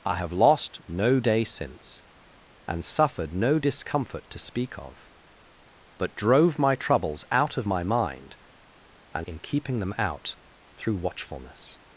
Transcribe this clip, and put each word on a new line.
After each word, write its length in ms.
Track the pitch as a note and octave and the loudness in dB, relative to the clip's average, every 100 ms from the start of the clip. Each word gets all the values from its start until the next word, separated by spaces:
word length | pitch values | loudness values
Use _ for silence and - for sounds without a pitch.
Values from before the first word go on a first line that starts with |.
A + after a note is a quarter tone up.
I 120 | F#2+ | -2
have 180 | F2 F2 | -2 -2
lost 480 | F2+ B2 D#3 - - - | 4 6 6 0 -10 -8
no 320 | F2 A2 C3 | 0 2 4
day 240 | A#2 A2 | 4 2
since, 580 | A2+ - C2+ C#2+ - - - - - - - - - | 0 -4 -8 -10 -14 -14 -16 -20 -20 -20 -20 -16 -6
and 160 | E2 | -4
suffered 500 | - - D3+ - D#2 | -2 2 2 2 -4
no 260 | F2 A#2 D#3 | 0 2 2
discomfort 680 | C#3 - - D3 A#2 - - | 0 -2 -2 -2 -2 -8 -10
to 80 | - | -12
speak 400 | - A#2+ B2+ - | -6 -6 -6 -8
of, 320 | C#2 - - - - - - - - - - - | -14 -16 -20 -20 -20 -20 -20 -20 -20 -20 -20 -4
but 160 | F2+ | -4
drove 420 | - G#2 C3+ E3+ D3 | 0 4 6 6 4
my 180 | C#3 | 2
troubles 480 | C3 - B2+ E2 D2+ - | 2 2 2 2 -4 0
out 240 | B2+ D3+ | 0 0
of 140 | - G2+ | -2 -2
my 160 | F#2 | 0
mind 540 | F2 A#2+ F#2 C2 C2+ - - - - - - - - | 0 0 0 -4 -16 -20 -20 -20 -20 -20 -20 -20 -12
and 140 | - | -8
in 140 | E2 E2 | -8 -10
keeping 380 | - C#3+ C#3 B2 | -4 -4 -2 -2
them 180 | F#2+ G#2 | -2 -2
out 380 | G2+ C#2+ - - - - - | -2 -2 -10 -12 -20 -20 -20
through 220 | - - G2 | -6 -4 -2
watchfulness. 840 | F2 - - C#2 C2 - - - - | -2 -6 -10 -12 -12 -14 -14 -16 -20